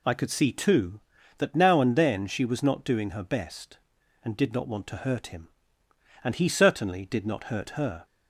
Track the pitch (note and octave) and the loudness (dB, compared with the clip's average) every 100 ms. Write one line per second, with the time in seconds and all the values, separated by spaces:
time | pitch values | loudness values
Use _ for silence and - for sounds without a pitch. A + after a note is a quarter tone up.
0 | - A#2+ C3 - C#3 - - E3+ F2+ G#2 | -2 -2 -4 0 0 2 2 2 2 -8
1 | _ _ _ _ C#3 D3+ F#3 E3 B2+ B2 | _ _ _ _ -4 4 6 6 4 4
2 | D#3+ G2 G2 - A#2+ A#2+ C#3 C3+ - A2+ | 2 0 -4 -2 -2 0 0 0 -2 -2
3 | G#2 G#2 F#2 B2 E2+ - - - _ _ | -2 -8 -6 -6 -6 -14 -20 -20 _ _
4 | _ _ A#2 G#2+ C#3 A#2+ - G#2 - G2 | _ _ -10 -2 -2 -2 -4 -8 -8 -8
5 | C3+ B2 - E2+ D#2+ _ _ _ _ _ | -4 -4 -6 -14 -16 _ _ _ _ _
6 | _ - B2+ A2+ E3+ - G3 - G2+ F2+ | _ -8 -6 0 0 6 6 6 -6 -6
7 | F#2+ A2+ G2+ G#2+ - A2 - - C#3 E2 | -4 -4 -4 -6 -6 -8 -6 -6 -6 -6
8 | - _ | -16 _